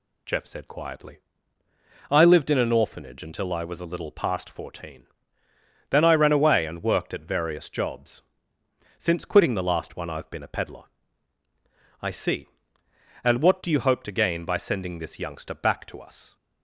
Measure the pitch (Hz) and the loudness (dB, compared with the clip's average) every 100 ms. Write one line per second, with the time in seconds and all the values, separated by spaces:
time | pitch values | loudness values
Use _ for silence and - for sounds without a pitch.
0 | _ _ - 82 - 78 73 - 71 67 | _ _ -6 -6 -6 -16 -14 -10 -10 -10
1 | - 78 _ _ _ _ _ _ _ - | -16 -20 _ _ _ _ _ _ _ -20
2 | - 147 170 175 147 139 117 117 107 - | 0 6 8 8 6 2 4 4 2 -2
3 | 67 65 80 85 92 85 85 85 87 85 | -14 -12 -10 -6 -4 -2 -4 -6 -6 -6
4 | 78 - 95 90 - - 73 - 80 69 | -8 -4 -4 -4 -6 -12 -14 -12 -16 -18
5 | _ _ _ _ _ _ _ _ _ 139 | _ _ _ _ _ _ _ _ _ 2
6 | 165 156 151 147 151 107 80 85 107 95 | 4 4 4 4 4 2 0 -4 0 0
7 | - 87 85 92 82 76 - - 92 67 | 0 -12 -4 -4 -2 -6 -8 -4 -4 -6
8 | - - _ _ _ _ _ _ _ _ | -14 -16 _ _ _ _ _ _ _ _
9 | - 170 - 202 170 104 90 85 - - | 0 0 4 4 6 0 0 0 -2 -8
10 | 85 80 - 78 73 - 90 67 - _ | -6 -6 -8 -12 -8 -6 -6 -8 -20 _
11 | _ _ _ _ _ _ _ _ _ _ | _ _ _ _ _ _ _ _ _ _
12 | 98 - - 101 - _ _ _ _ _ | -6 -4 -2 -4 -8 _ _ _ _ _
13 | _ - 123 123 165 185 175 143 135 127 | _ -2 2 4 4 4 0 0 2 0
14 | - 98 104 85 82 90 - 101 90 85 | -2 -2 0 -2 -2 -2 -2 -4 -4 -8
15 | 80 - 80 71 - 82 110 101 - - | -8 -8 -8 -10 -12 -2 0 0 -6 -16
16 | - - - _ _ _ | -14 -16 -16 _ _ _